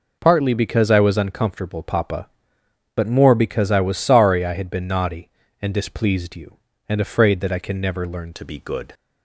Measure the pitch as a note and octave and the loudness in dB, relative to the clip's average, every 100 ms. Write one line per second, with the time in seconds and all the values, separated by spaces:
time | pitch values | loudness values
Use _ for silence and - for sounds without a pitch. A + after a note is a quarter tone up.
0 | _ _ D#3+ E3+ C3+ A2+ A2+ A#2 G#2+ G#2+ | _ _ 2 4 2 0 0 2 4 6
1 | G2+ G2+ G2+ - A2 - F2+ E2 - F#2 | 4 2 -2 -2 -4 -4 -10 -10 -4 -4
2 | - D#2+ - _ _ _ _ _ _ - | -4 -8 -10 _ _ _ _ _ _ -4
3 | G#2 B2+ C#3 A2+ A2+ - G2 G2+ F#2 F#2+ | 0 4 6 4 2 0 0 0 0 -4
4 | - B2 G2+ F2+ F2 F2 F#2 F#2+ F#2 F#2+ | 4 4 6 2 -2 -6 -6 -6 -4 -4
5 | F2+ E2+ - _ _ _ G2+ G2+ - - | -4 -6 -18 _ _ _ -4 -4 -6 -2
6 | G#2+ F#2 F2 F2 D2+ _ _ _ - G#2 | 0 0 -4 -14 -18 _ _ _ -6 -4
7 | G2+ - G#2+ F#2+ F#2 F#2 - F#2+ F#2+ F#2 | -2 2 2 2 -2 -4 -4 -4 -4 -4
8 | F2+ F2 E2 - D2+ D2 - C2+ A#1+ - | -6 -8 -10 -14 -12 -12 -8 -8 -8 -20
9 | _ _ | _ _